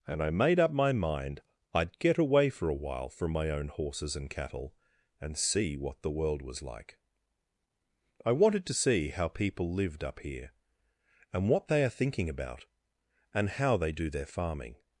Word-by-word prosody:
And 75 +3 -4
I 75 - +1
made 155 - +4
up 165 -1 +6
my 140 -1 +3
mind 75 - -2 0.3
I'd 85 +2 0
get 170 -1 +4
away 140 -3 +6
for 125 -12 -3
a - - 0
while 65 -3 -6
from 85 -2 -4
my 80 -1 -1
own 75 -1 -3
horses 75 0 -5
and 70 -2 -8
cattle - - -8 0.5
and 75 +2 -8
see 70 -1 +2
what 70 0 -8
the 80 - -3
world 75 -1 -1
was 65 -2 -9
like. - - -14 1.3
I 115 - +4
wanted 205 - +5
to 140 - -3
see 120 - +3
how 85 -2 -2
people 90 -1 -3
lived 90 -5 -2
up - - -7
here, 65 -3 -10 0.8
and 95 +4 0
what 195 - +3
they 150 -2 +4
are 130 - +3
thinking 120 -7 -1
about, 65 -4 -8 0.7
and 105 0 +1
how 130 +3 +2
they 80 -4 -1
do 80 0 -4
their 70 - -5
farming." 80 -3 -6
80 Hz, 185 wpm, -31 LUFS, -, 1.3 s, up